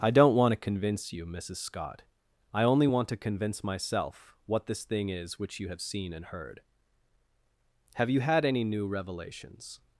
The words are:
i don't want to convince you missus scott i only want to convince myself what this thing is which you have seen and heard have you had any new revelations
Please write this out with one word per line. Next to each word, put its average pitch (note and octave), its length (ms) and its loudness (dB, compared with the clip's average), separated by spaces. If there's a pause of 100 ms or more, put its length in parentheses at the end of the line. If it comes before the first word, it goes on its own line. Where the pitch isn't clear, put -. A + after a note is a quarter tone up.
i A2+ 60 4
don't C3+ 240 10
want A#2+ 180 6
to - 160 -2
convince G2+ 460 -2
you E2+ 140 -8
missus F2 320 -10
scott - 420 -10 (520)
i G#2+ 100 2
only C3+ 240 6
want B2 240 2
to A#2 80 -4
convince G#2 460 -4
myself F#2+ 800 -4
what A2 220 -2
this - 180 -6
thing G#2 240 -2
is F2 300 -8
which G2+ 200 -8
you F#2 100 -6
have F2 120 -10
seen F#2 320 -8
and E2 140 -12
heard D#2+ 340 -12 (1300)
have A#2+ 160 0
you C3+ 100 2
had D3+ 240 2
any B2+ 220 2
new G#2 200 -2
revelations F#2+ 920 -10 (200)